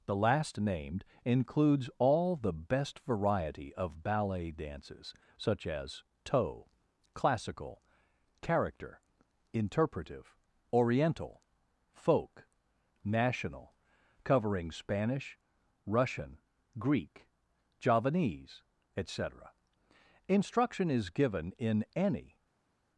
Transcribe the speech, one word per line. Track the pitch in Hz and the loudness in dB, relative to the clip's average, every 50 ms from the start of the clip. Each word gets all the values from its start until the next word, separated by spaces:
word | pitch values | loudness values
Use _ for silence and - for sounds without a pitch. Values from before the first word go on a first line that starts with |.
| _ | _
The | - 101 | -2 0
last | 98 104 117 135 151 151 - - - | 2 4 4 4 4 2 -2 -2 -2
named | 104 104 92 78 71 69 80 95 - _ - - _ | 0 0 0 -2 -4 -6 -8 -8 -8 _ -20 -6 _
includes | 123 120 131 120 - - 151 151 147 143 143 123 131 - _ | 2 2 2 2 2 2 4 4 6 4 4 0 -6 -2 _
all | 120 135 143 165 175 180 180 | 4 4 4 4 2 0 -2
the | 147 113 98 82 | -2 -2 -4 -4
best | 78 80 - 127 131 - - - - | -4 -4 -2 -2 -2 -2 -4 -8 -12
variety | _ - 123 101 101 101 104 95 82 76 69 - 71 69 - | _ -4 -2 2 2 2 2 2 0 -2 -6 -8 -12 -12 -6
of | - 92 87 80 80 80 | -6 -6 -6 -6 -6 -4
ballet | 107 107 107 104 98 95 90 85 82 | -2 0 0 0 0 -2 -2 -4 -6
dances, | 80 80 80 73 71 71 - - - - - - - - _ _ _ | -6 -8 -10 -8 -10 -12 -14 -16 -18 -16 -16 -18 -18 -20 _ _ _
such | _ - 117 104 - - | _ -2 -2 -2 -2 -2
as | 87 78 73 67 - - - - _ _ _ _ | -6 -4 -4 -6 -8 -12 -16 -18 _ _ _ _
toe, | - - 131 104 76 60 57 - _ _ _ _ _ _ _ _ _ _ | 0 0 2 2 0 -4 -10 -16 _ _ _ _ _ _ _ _ _ _
classical, | - - 147 127 107 - - - - 73 65 - _ _ _ _ _ _ _ _ _ _ _ _ _ | -2 0 0 0 0 -4 -8 -10 -8 -10 -12 -12 _ _ _ _ _ _ _ _ _ _ _ _ _
character, | - - 170 151 110 82 - _ - 64 - - _ _ _ _ _ _ _ _ _ _ - | -4 0 0 0 0 0 -4 _ -14 -14 -14 -20 _ _ _ _ _ _ _ _ _ _ -2
interpretive, | 113 107 98 - 160 160 147 - 95 - - 71 67 - - _ _ _ _ _ _ _ _ - | -2 -2 0 2 0 0 0 0 -8 -10 -8 -12 -16 -16 -18 _ _ _ _ _ _ _ _ 2
oriental, | 120 120 117 120 131 151 165 - - - - - - _ _ _ _ _ _ _ _ _ _ _ | 4 4 4 4 4 4 2 0 -2 -8 -10 -12 -20 _ _ _ _ _ _ _ _ _ _ _
folk, | - - - 151 107 - - _ - - _ _ _ _ _ _ _ _ _ _ _ - | -2 2 4 4 4 2 -4 _ -20 -20 _ _ _ _ _ _ _ _ _ _ _ -4
national, | 101 107 113 120 127 120 - - 90 - 65 - - _ _ _ _ _ _ _ _ _ _ _ | 0 2 2 2 2 0 -2 -6 -8 -10 -12 -18 -20 _ _ _ _ _ _ _ _ _ _ _
covering | - 139 127 107 107 101 92 85 82 | 2 2 2 2 0 -2 -2 -2 -6
Spanish, | - - - - 104 101 107 113 131 143 - - - _ _ _ _ _ _ _ _ _ _ | -8 -10 -6 -4 -2 -2 0 -2 -2 -4 -6 -10 -18 _ _ _ _ _ _ _ _ _ _
Russian, | 98 104 117 131 - - - 78 67 67 - _ _ _ _ _ _ _ 107 | 0 2 2 2 0 -2 -8 -10 -12 -14 -20 _ _ _ _ _ _ _ -4
Greek, | 104 135 147 110 76 - _ - - _ _ _ _ _ _ _ _ _ _ _ | 0 0 0 0 0 -6 _ -20 -20 _ _ _ _ _ _ _ _ _ _ _
Javanese, | - 135 117 113 110 135 156 185 175 110 76 67 67 - - - _ _ _ _ _ _ _ | 2 4 4 4 4 2 0 2 0 0 -2 -4 -14 -20 -20 -20 _ _ _ _ _ _ _
et | - 85 - | -6 -6 -6
cetera. | - - 92 78 - - - - _ _ _ _ _ _ _ _ _ _ _ _ _ _ _ - | -6 -6 -6 -6 -8 -12 -20 -20 _ _ _ _ _ _ _ _ _ _ _ _ _ _ _ 2
Instruction | 185 208 185 - - 247 247 233 - - 190 165 | 2 2 2 2 2 0 0 0 0 -2 0 2
is | 135 120 104 90 | 2 0 0 -2
given | - - 139 127 95 85 80 90 - - | 0 0 0 2 2 -2 -4 -6 -6 -4
in | 120 113 110 107 110 _ _ | -2 2 2 2 0 _ _
any | 160 190 202 123 - 64 67 _ _ _ _ _ _ _ _ _ _ _ _ _ | -2 0 0 0 -2 -6 -14 _ _ _ _ _ _ _ _ _ _ _ _ _